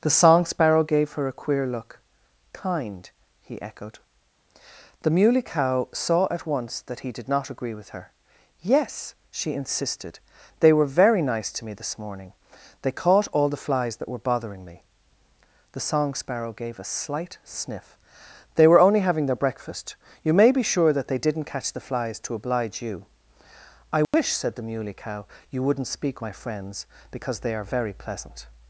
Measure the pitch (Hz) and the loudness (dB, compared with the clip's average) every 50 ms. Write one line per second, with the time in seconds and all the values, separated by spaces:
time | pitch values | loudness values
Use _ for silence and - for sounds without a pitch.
0 | - 156 - - 185 165 165 175 175 - - - 160 156 160 160 156 156 151 151 | 0 0 4 6 8 8 8 8 4 0 2 4 4 6 6 4 4 4 2 2
1 | 151 147 - 151 139 135 131 - - - 143 139 135 127 123 117 110 _ - _ | 2 0 -2 -4 -4 -4 -4 -6 -4 -2 -2 0 0 -2 -4 -6 -8 _ -20 _
2 | _ _ _ _ _ _ _ _ _ _ - - - 190 180 160 123 104 98 87 | _ _ _ _ _ _ _ _ _ _ -20 -8 -6 -4 -4 -4 -4 -8 -10 -12
3 | 92 - _ _ _ _ _ _ _ - 120 - 87 107 - - 104 107 - - | -14 -18 _ _ _ _ _ _ _ -14 -12 -10 -10 -12 -12 -14 -16 -16 -16 -20
4 | _ _ _ _ _ _ _ _ _ _ _ - - - - - - - _ _ | _ _ _ _ _ _ _ _ _ _ _ -20 -20 -20 -20 -20 -20 -20 _ _
5 | - 156 160 180 202 226 247 254 247 - - 165 135 131 131 127 123 - - - | 0 2 4 4 4 4 4 2 0 -2 -2 -2 0 2 0 0 -2 -4 -6 -8
6 | - - 170 170 190 - - 165 - 160 147 131 120 117 - - - - 123 - | 0 0 2 2 2 0 -2 -6 -4 -4 -4 -4 -4 -6 -10 -12 -10 -10 -10 -8
7 | - 127 117 - 110 127 139 139 135 - 131 - 127 117 110 107 104 - - 95 | -8 -8 -8 -8 -4 -2 -2 -2 -2 -4 -10 -8 -6 -8 -8 -10 -12 -14 -14 -14
8 | 76 - _ _ _ _ _ _ _ _ _ _ - 185 247 302 269 - - - | -14 -14 _ _ _ _ _ _ _ _ _ _ 0 2 2 2 2 -2 -10 -14
9 | - - _ _ _ _ - - - 160 127 139 135 - - - 143 135 - _ | -14 -14 _ _ _ _ -12 -8 -6 -4 -4 -4 -6 -6 -4 -4 -4 -4 -6 _
10 | - 87 - - _ _ _ - - - _ _ - 160 156 151 151 139 135 160 | -10 -14 -14 -16 _ _ _ -20 -20 -20 _ _ 6 8 8 8 4 2 6 6
11 | 190 226 226 190 151 131 117 110 107 - - - 117 110 104 - - - - - | 6 6 6 4 2 0 -2 -2 -4 -6 -10 -8 -8 -8 -10 -8 -10 -10 -10 -8
12 | 107 104 98 95 95 90 _ _ _ _ - - - - _ _ - 135 - - | -8 -10 -10 -10 -12 -16 _ _ _ _ -20 -20 -20 -20 _ _ -4 -4 -4 0
13 | - 175 185 202 208 - - 151 143 147 143 - - - 139 127 123 120 113 _ | 4 4 4 4 4 2 0 0 0 0 -2 -4 -4 -2 -2 0 0 -4 -6 _
14 | - - 123 113 _ 127 123 120 113 107 101 95 92 87 85 90 _ _ _ _ | -8 -8 -8 -4 _ 0 0 0 -2 -8 -10 -12 -14 -16 -18 -20 _ _ _ _
15 | _ _ _ _ _ _ _ _ _ _ _ _ _ _ - 139 - - - 147 | _ _ _ _ _ _ _ _ _ _ _ _ _ _ -10 -8 -6 -2 0 0
16 | 147 143 135 - - - 127 120 117 117 107 - 117 117 117 - 98 - - - | 0 -2 -4 -8 -8 -6 -6 -6 -6 -6 -6 -8 -8 -8 -8 -10 -10 -8 -8 -8
17 | - - 143 156 175 180 - - _ - - - - - 113 92 - - _ _ | -6 -6 -6 -6 -6 -8 -14 -20 _ -16 -12 -10 -8 -8 -10 -10 -12 -16 _ _
18 | _ _ - - - - - - - _ _ - 160 160 170 160 175 196 208 214 | _ _ -20 -20 -20 -20 -20 -20 -20 _ _ 6 8 10 10 10 8 8 6 4
19 | 185 185 165 156 147 135 127 113 143 131 - - - - - - - - - _ | 0 0 0 0 0 0 0 0 -2 -4 -4 -6 -14 -14 -14 -12 -14 -16 -18 _
20 | _ - - _ _ 156 160 185 214 247 254 269 226 - - 185 165 160 143 139 | _ -20 -20 _ _ 2 6 6 6 6 6 4 0 0 2 4 4 4 2 2
21 | 131 - 139 123 - 151 151 160 147 - - 139 - - - 139 - - 131 123 | -2 -2 -4 0 0 0 0 0 -6 -6 -8 -6 -8 -6 -8 -8 -8 -4 -4 -4
22 | 117 113 107 - - - 120 107 113 123 127 123 120 110 - - 120 113 101 87 | -4 -4 -6 -10 -8 -8 -8 -6 -2 -2 0 0 -2 -4 -6 -8 -8 -6 -8 -8
23 | - _ _ _ _ _ _ _ - - - - - - - _ _ _ - 156 | -10 _ _ _ _ _ _ _ -20 -20 -20 -20 -20 -20 -20 _ _ _ 0 0
24 | 151 - - 320 - - - - - 123 - - 110 113 113 113 107 104 98 - | 0 2 2 0 0 0 -4 -2 -4 -4 -4 -4 -8 -6 -6 -6 -6 -8 -10 -10
25 | - 113 104 104 101 _ - - _ _ - 127 131 139 143 139 131 - - _ | -10 -10 -10 -10 -12 _ -20 -20 _ _ -6 -2 0 0 0 0 -2 -6 -6 _
26 | - 143 131 - 117 110 95 - - 127 110 101 95 98 98 - - _ - - | -6 -6 -6 -6 -8 -8 -8 -8 -8 -8 -8 -6 -8 -10 -12 -12 -16 _ -20 -20
27 | - - - 120 - - 120 - - 120 110 110 104 - 131 123 117 107 95 - | -20 -14 -14 -8 -6 -6 -6 -4 -4 -4 -4 -4 -6 -4 -2 -2 -2 -2 -6 -8
28 | - - 101 - - - - - - - - - _ | -10 -10 -8 -8 -10 -14 -18 -18 -20 -20 -20 -20 _